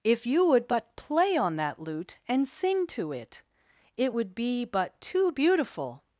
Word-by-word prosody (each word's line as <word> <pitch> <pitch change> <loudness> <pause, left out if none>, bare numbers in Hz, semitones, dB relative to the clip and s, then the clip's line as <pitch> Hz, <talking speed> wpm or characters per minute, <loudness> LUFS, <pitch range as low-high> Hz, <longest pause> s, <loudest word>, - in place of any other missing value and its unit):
if 230 +1 +2
you 330 +9 +4
would 250 -7 +5
but 235 -1 -2
play 345 +4 +2
on 175 - +1
that 150 -1 -2
lute, 160 +2 -9
and 265 +2 +1
sing 370 +4 0
to 155 - -5
it! 120 -5 -10 0.5
It 255 0 0
would 230 -5 -3
be 245 +2 -2
but 190 -4 -3
too 370 -1 +1
beautiful!" 270 - +1
240 Hz, 175 wpm, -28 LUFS, -, 0.5 s, would